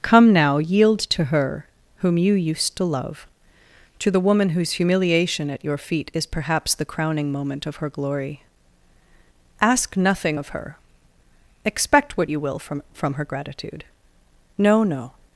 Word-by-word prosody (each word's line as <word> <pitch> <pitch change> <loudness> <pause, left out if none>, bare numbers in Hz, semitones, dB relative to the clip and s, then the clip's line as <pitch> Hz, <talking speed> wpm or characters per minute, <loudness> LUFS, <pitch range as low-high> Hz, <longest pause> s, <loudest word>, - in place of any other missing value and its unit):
Come 230 -1 +8
now, 145 -5 +4
yield 205 +7 +4
to 175 -5 0
her 145 +1 -2 0.3
whom 180 -3 +1
you 190 +4 +3
used 160 -6 -1
to 185 - -2
love, 140 -7 -6 0.7
to - - +1
the 195 -2 +2
woman 200 +1 +3
whose 170 -1 -1
humiliation 175 -3 +1
at 135 - -9
your 145 -2 -3
feet 150 0 -5
is 165 -2 -2
perhaps 160 0 -1
the 155 - -6
crowning 155 -3 -3
moment 140 +2 -6
of 150 - -7
her 150 - -6
glory; 140 0 -6 1.2
ask 245 +2 +3
nothing 185 -5 +1
of 145 - -9
her, - - -11 0.9
expect 290 +7 +2
what 170 -4 -1
you 150 0 -3
will 140 -2 -5
from 145 -1 -9
from 145 -3 -4
her 150 +1 -5
gratitude! 140 0 -10 0.7
No, 210 +2 +5
no. 130 - -4
160 Hz, 155 wpm, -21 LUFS, 145-190 Hz, 1.2 s, Come